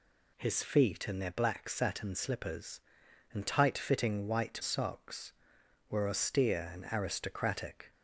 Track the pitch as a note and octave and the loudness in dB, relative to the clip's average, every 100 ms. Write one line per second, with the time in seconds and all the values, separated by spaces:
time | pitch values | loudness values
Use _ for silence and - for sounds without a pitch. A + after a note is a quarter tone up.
0 | _ _ _ _ A#2 - - D3+ A#2 F2 | _ _ _ _ -2 -2 4 6 6 2
1 | - F#2+ F#2 - A#2 G2 - - A#2 - | -4 -2 -2 0 0 0 -8 0 0 0
2 | G#2 F#2 - B2 - E2 - - _ - | -4 -4 -4 -4 -4 -6 -8 -16 _ -20
3 | - - _ G#2 G2 - C#3+ - - C3+ | -20 -20 _ -6 0 4 4 4 0 2
4 | A2+ G#2 G2+ A2+ A#2 - - - A2 - | 2 0 0 0 0 -4 -4 -2 -2 -4
5 | - - - _ _ - _ _ _ G#2+ | -12 -12 -14 _ _ -20 _ _ _ 0
6 | G2+ G2 - - B2 F2 E2+ F2 G2 A2 | 0 0 0 4 4 2 -2 -8 -4 -2
7 | F#2+ - - - A2+ F#2+ - - - _ | -2 -4 -6 -2 -2 -2 -8 -12 -20 _